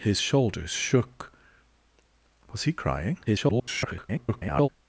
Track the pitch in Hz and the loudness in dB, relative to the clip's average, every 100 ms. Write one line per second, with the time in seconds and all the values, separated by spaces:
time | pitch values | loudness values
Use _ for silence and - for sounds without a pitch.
0 | 107 98 - 139 117 80 80 - - 165 | 2 0 2 2 2 -2 -6 -4 2 2
1 | - - - _ - _ _ _ _ _ | 2 -8 -20 _ -20 _ _ _ _ _
2 | _ _ _ _ - - - 165 - 67 | _ _ _ _ -14 -4 -2 -2 -4 -2
3 | 90 180 - 104 139 117 - - - - | -4 -4 0 2 2 0 -2 -6 -6 -8
4 | - - - - 92 139 143 _ | -6 -4 -4 -4 -2 2 0 _